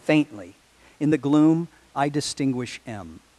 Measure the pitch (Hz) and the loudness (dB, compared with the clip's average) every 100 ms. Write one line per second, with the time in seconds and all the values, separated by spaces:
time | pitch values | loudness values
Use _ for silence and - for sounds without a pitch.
0 | - 156 143 107 87 - _ _ - _ | 4 2 2 -8 -20 -20 _ _ -20 _
1 | 151 151 139 151 156 165 170 _ _ 139 | 0 0 2 4 6 4 -2 _ _ -4
2 | 147 147 - - 135 123 120 - - 107 | -2 -2 -6 -4 -2 -2 -6 -10 -12 -14
3 | 85 85 _ | -14 -18 _